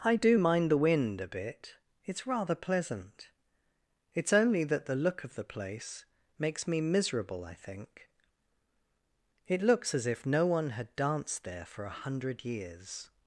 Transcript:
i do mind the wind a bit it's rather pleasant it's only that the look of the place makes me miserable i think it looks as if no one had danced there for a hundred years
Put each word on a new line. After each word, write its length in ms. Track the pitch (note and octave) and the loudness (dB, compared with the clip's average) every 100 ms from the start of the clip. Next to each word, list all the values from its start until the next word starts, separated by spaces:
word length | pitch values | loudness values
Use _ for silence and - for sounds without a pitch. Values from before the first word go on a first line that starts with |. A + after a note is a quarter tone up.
i 120 | A3+ | 2
do 240 | A3+ A3+ A#3 | 4 6 6
mind 340 | E3+ E3+ E3 | 6 4 4
the 80 | D3 | 4
wind 420 | D#3 D#3+ A#2 G2 | 6 4 2 -2
a 60 | F#2 | -6
bit 480 | F#2+ G#2 - - - _ _ - | -6 -6 -10 -20 -20 _ _ -10
it's 220 | F#3 B3+ | -8 -4
rather 260 | B3 F3+ | -2 0
pleasant 760 | E3 - F#3 E3 G#2+ F#2+ - - _ _ _ _ _ _ _ _ | -2 0 0 0 -6 -8 -20 -20 _ _ _ _ _ _ _ _
it's 180 | F3 E3 | -6 4
only 320 | G#3 A#3 G3 D3+ | 4 6 2 2
that 200 | C#3+ - | 0 0
the 80 | |
look 300 | C3 E3+ F3 | 0 0 -2
of 100 | B2 | -10
the 100 | - | -10
place 640 | G#2 A2 F#2+ A2 - - - _ _ _ | -10 -8 -8 -8 -12 -16 -18 _ _ _
makes 300 | D3+ D3+ - | -4 -4 -4
me 120 | E3 | -2
miserable 640 | D#3 F#3+ F#3+ A#2+ F#2+ F2+ | 2 0 0 -2 -4 -8
i 120 | F2 E2+ | -10 -12
think 520 | - F#2+ A2 - - _ _ _ _ _ _ _ _ _ _ _ _ _ - | -12 -12 -14 -20 -20 _ _ _ _ _ _ _ _ _ _ _ _ _ -4
it 140 | F3+ | 0
looks 320 | G#3+ A#3+ - C#3 | 4 4 2 -2
as 100 | A#2 | 0
if 200 | A#2 C3+ | -2 0
no 200 | D3 F3 | 2 4
one 240 | E3 D#3 | 2 -2
had 260 | A2+ A#2 - | -6 -8 -2
danced 480 | C#3 D3+ C#3+ - | 0 0 -4 -8
there 220 | G2 F2+ E2+ | -8 -10 -12
for 200 | - G2+ | -10 -10
a 40 | |
hundred 540 | - C#3 C3+ C3 B2 A#2+ | -8 -6 -4 -4 -6 -6
years 640 | A2+ F2+ E2+ G2 - - _ | -6 -8 -12 -14 -14 -14 _